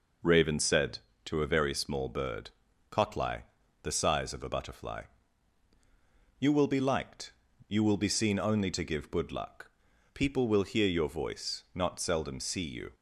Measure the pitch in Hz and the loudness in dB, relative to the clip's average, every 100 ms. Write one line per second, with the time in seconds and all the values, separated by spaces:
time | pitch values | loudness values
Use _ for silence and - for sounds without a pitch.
0 | _ _ 87 82 76 73 - 82 67 - | _ _ 6 6 6 2 2 2 2 -4
1 | _ _ - 80 73 80 73 69 - 69 | _ _ -6 -2 2 2 2 -2 -4 -4
2 | 65 67 65 53 55 _ _ _ _ - | -4 -4 -6 -8 -12 _ _ _ _ 0
3 | 101 - 64 58 - _ _ _ 78 - | 0 -2 -4 -6 -12 _ _ _ -6 0
4 | 87 73 67 65 64 67 - - 58 55 | 2 0 -2 -8 -6 -6 -6 -12 -10 -12
5 | - _ _ _ _ _ _ _ _ _ | -14 _ _ _ _ _ _ _ _ _
6 | _ _ _ _ 139 147 139 135 131 113 | _ _ _ _ 2 4 4 2 2 0
7 | - - - _ _ _ - 104 107 101 | -4 -14 -18 _ _ _ -4 2 4 4
8 | 101 - 110 98 98 107 92 85 80 76 | 2 2 0 0 0 0 0 -2 -4 -4
9 | - 87 71 65 50 _ - _ _ _ | -2 -4 -4 -6 -10 _ -20 _ _ _
10 | _ - 139 135 123 104 92 113 101 85 | _ -2 0 2 4 4 4 2 4 4
11 | 73 78 60 - - - _ 90 90 - | 0 -2 -6 -6 -8 -10 _ -4 -4 -2
12 | - 82 71 65 - 98 80 60 50 - | -2 0 -2 -6 -6 -4 -6 -8 -12 -14